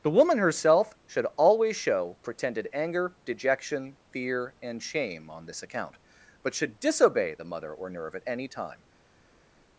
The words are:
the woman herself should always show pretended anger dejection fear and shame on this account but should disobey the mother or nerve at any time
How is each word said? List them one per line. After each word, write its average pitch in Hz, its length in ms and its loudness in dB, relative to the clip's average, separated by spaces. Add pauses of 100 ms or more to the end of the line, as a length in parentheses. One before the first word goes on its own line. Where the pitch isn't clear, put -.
the 151 60 2
woman 269 300 6
herself 165 560 4 (100)
should 123 220 -2 (100)
always 220 380 6
show 92 480 0
pretended 113 500 -4
anger 170 500 -2
dejection 135 760 -2 (120)
fear 127 480 -4
and 117 220 -10
shame 87 480 -6
on 80 160 -14
this - 160 -12
account 95 380 -10 (420)
but - 140 -2
should 131 240 -4
disobey 165 560 2
the 82 100 -16
mother 82 260 -10
or 92 180 -10
nerve 85 260 -10
at 92 100 -12
any 123 220 -8
time 98 360 -12 (960)